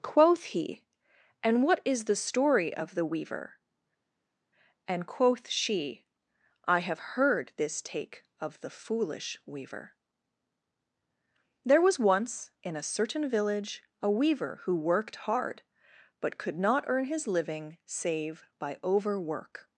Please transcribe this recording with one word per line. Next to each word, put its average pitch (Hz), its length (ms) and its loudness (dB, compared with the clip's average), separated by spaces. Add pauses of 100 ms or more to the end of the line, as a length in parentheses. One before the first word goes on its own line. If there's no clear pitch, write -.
Quoth 339 440 6
he, - 380 -6 (600)
"And 233 200 4
what 330 220 4
is 240 200 0
the 208 100 2
story 247 600 2
of 160 200 -8
the 170 100 0
weaver?"; - 540 -8 (1300)
and 175 180 -4
quoth 247 420 2
she: - 560 -4 (600)
I 175 160 4
have 170 340 -6
heard 240 400 2
this 151 260 -4
take - 440 -10 (160)
of - 180 -8
The - 120 -12
Foolish 196 760 -6
Weaver - 480 -12 (1700)
There 285 160 8
was 370 200 4
once - 500 2 (140)
in 170 100 -6
a 147 80 -6
certain 277 460 -2
village 208 560 -2 (180)
a 202 80 2
weaver 240 520 0
who 185 120 0
worked 170 560 -2
hard 247 320 -4 (560)
but - 200 -4
could 165 200 -4
not 220 300 2
earn 262 160 0
his 302 240 -4
living 156 480 -4 (100)
save 160 580 -6 (140)
by 143 240 -6
overwork. 190 840 -2 (100)